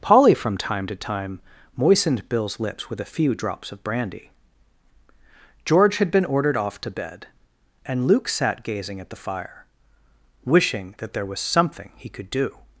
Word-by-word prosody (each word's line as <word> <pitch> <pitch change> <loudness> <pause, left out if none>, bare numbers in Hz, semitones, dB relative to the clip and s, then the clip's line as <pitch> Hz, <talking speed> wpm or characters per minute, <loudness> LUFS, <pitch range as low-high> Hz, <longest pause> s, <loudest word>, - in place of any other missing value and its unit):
Polly 260 +1 +9
from 110 -5 -3
time 100 0 -3
to 105 - -6
time 95 -1 -7 0.4
moistened 155 - +4
Bill's 110 -4 -3
lips - - -6
with - - -8
a - - -8
few 145 -7 +1
drops 105 -4 -6
of 100 -1 -15
brandy. 110 -3 -5 1.3
George 200 +5 +5
had 205 -3 +2
been 190 +2 +4
ordered 140 -2 +1
off 105 -2 -4
to - - -6
bed, - - -10 0.6
and 130 -1 -2
Luke 215 +7 +4
sat 135 - 0
gazing 100 -3 -6
at 95 - -15
the - - -10
fire, - - -9 0.8
wishing 110 - +2
that 110 0 -10
there - - -3
was 100 0 -6
something 170 -2 +1
he - - -14
could 100 -1 -13
do. 135 +1 -3
115 Hz, 170 wpm, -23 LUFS, 100-160 Hz, 1.3 s, Polly